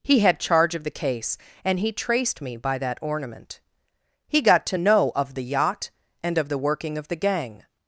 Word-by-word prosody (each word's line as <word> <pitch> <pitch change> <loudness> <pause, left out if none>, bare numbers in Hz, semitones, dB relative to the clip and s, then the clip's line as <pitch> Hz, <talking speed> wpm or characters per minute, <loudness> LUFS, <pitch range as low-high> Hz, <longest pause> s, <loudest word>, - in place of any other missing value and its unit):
He 280 -2 +5
had 195 -4 +5
charge 165 0 +3
of 165 - -6
the 150 - -4
case, 125 -6 -3 0.3
and 185 -1 +1
he 220 +3 0
traced 235 -1 -1
me 125 -4 -7
by 135 +3 -2
that 125 -2 -4
ornament. 150 -6 -7 0.7
He 305 0 +3
got - - +6
to 185 - -1
know 205 +4 +4
of 140 -1 -2
the 130 - -5
yacht 135 +2 -1 0.3
and 170 -1 -2
of 150 -3 +1
the 145 -2 -2
working 150 +2 -2
of 150 0 -8
the 175 - -2
gang. 165 - -3
155 Hz, 205 wpm, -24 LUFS, 135-190 Hz, 0.7 s, got